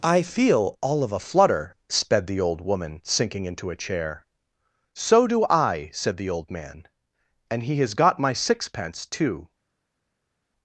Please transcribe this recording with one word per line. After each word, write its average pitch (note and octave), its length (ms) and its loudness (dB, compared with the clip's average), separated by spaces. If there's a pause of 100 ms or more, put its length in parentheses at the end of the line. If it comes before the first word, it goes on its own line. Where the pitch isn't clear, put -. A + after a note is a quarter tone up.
"I E3+ 200 4
feel F3 580 2
all C#3+ 220 0
of A2+ 80 -2
a G2 80 -2
flutter," B2 560 2 (120)
sped - 380 0
the F#2+ 160 -2
old E2+ 180 0
woman, F2 440 -4
sinking G2+ 400 -4
into F2 260 -8
a E2 60 -8
chair. D#2+ 500 -6 (680)
"So A#3 340 4
do A3 220 2
I," A#2 420 2
said G2+ 240 -4
the F#2+ 140 -6
old E2 200 -4
man. D#2 380 -12 (640)
"And A#2 120 -4
he C#3+ 160 -2
has A#2 140 0
got E3 240 4
my C3+ 140 0
sixpence - 760 -4
too." F2+ 440 -4 (1160)